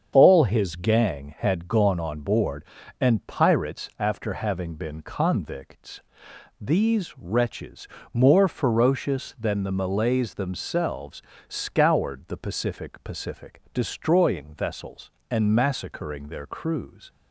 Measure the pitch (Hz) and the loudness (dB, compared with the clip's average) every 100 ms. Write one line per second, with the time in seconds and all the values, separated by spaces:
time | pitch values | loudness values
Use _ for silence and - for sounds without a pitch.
0 | _ 139 160 185 117 110 95 85 90 113 | _ 8 8 8 4 2 0 -2 2 2
1 | 107 71 71 - 107 90 85 110 101 87 | 2 -2 -10 -4 -2 -2 0 2 2 2
2 | 82 76 76 113 87 71 - - - - | -4 -6 0 0 0 -4 -12 -20 -20 -2
3 | 127 113 - - 165 143 76 - - - | 0 0 -2 0 2 2 -2 -8 -16 -4
4 | 107 101 110 92 107 92 85 80 80 78 | -2 -2 -6 -4 -2 -2 -4 -6 -8 -8
5 | - - 165 135 76 69 67 - - - | -12 -2 0 0 -4 -10 -12 -20 -20 -20
6 | _ _ - - - _ 104 180 220 226 | _ _ -20 -20 -20 _ -2 2 2 0
7 | 175 - 87 117 120 - 65 - - - | -2 -10 -2 0 0 -4 -14 -14 -20 -20
8 | - 117 131 175 196 - 127 113 123 135 | -6 4 6 6 4 2 2 4 2 2
9 | - 135 - - 107 101 95 95 95 98 | -2 -4 -6 -4 -2 0 0 -2 0 0
10 | 117 127 120 - 95 95 - 170 156 67 | 0 0 -2 -4 -6 -6 -4 -2 -2 -4
11 | 73 - _ - _ - - - 151 147 | -10 -16 _ -20 _ -12 -4 2 4 4
12 | 73 67 - 90 101 - 107 - 80 - | 0 -6 -10 -8 -6 -4 -6 -6 -12 -12
13 | - 87 - - - - _ - 117 - | -12 -8 -8 -10 -14 -20 _ -6 -4 -4
14 | - 180 165 85 71 73 92 - - - | 2 2 2 0 -8 -6 -6 -6 -14 -14
15 | - _ _ 113 107 110 139 135 90 - | -20 _ _ 0 2 2 2 -2 -10 -10
16 | 78 73 73 78 71 - 160 156 69 98 | -8 -8 -8 -10 -10 -8 -4 -4 -6 -16
17 | - _ _ | -20 _ _